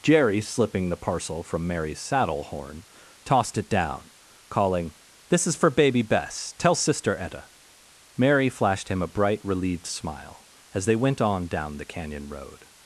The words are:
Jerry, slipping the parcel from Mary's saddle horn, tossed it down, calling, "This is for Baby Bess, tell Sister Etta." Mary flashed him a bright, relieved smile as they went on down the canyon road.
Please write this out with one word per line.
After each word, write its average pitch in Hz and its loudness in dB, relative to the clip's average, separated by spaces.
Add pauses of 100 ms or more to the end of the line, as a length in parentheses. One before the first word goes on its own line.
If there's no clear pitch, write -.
Jerry, 123 6
slipping 101 0
the 85 -2
parcel 85 -4
from 85 -4
Mary's 80 -4
saddle 85 -2
horn, 73 -12 (380)
tossed 127 2
it 107 -4
down, 82 0 (380)
calling, 90 0 (340)
"This 175 2
is 165 -2
for 170 4
Baby 135 4
Bess, - -2
tell 180 2
Sister - 0
Etta." 80 -10 (720)
Mary 135 4
flashed 98 0
him 92 0
a 85 -2
bright, 104 0
relieved 92 -2
smile - -10 (260)
as 95 -4
they 113 4
went 135 0
on 98 0
down 76 -6
the 73 -12
canyon 73 -10
road. 69 -16 (180)